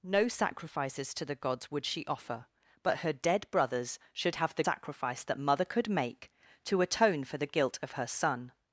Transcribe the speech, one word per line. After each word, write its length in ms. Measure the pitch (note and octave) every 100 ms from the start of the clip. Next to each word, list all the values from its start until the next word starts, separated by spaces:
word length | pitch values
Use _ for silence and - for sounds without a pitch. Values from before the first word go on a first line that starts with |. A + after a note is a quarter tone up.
No 240 | F#3 G3 A#3
sacrifices 840 | - G#3+ - D#3+ D#3 C#3 - C3+
to 120 | -
the 100 | C3+
gods 340 | C#3+ C3+ B2+ -
would 160 | D3
she 220 | - - -
offer, 400 | C#3+ - A#2 - _ _ _
but 180 | F3+ -
her 140 | E3
dead 320 | C#3+ E3+ F3 -
brothers 480 | F#3 B2+ B2 A#2+ - -
should 240 | - F3 D#3+
have 180 | D#3+
the 80 | -
sacrifice 600 | D#3+ - - - B2+ B2+
that 160 | - -
mother 280 | C#3+ C#3+ F3+
could 240 | A#3 G#3+
make 420 | F#3 B2 - - _ _ _
to 160 | - G3
atone 460 | F3+ - A3 D#3 C3
for 100 | D3
the 100 | C#3+
guilt 320 | D#3+ C3 -
of 100 | C#3
her 160 | - A#2+
son. 460 | - D#3+ B2 B2 _ _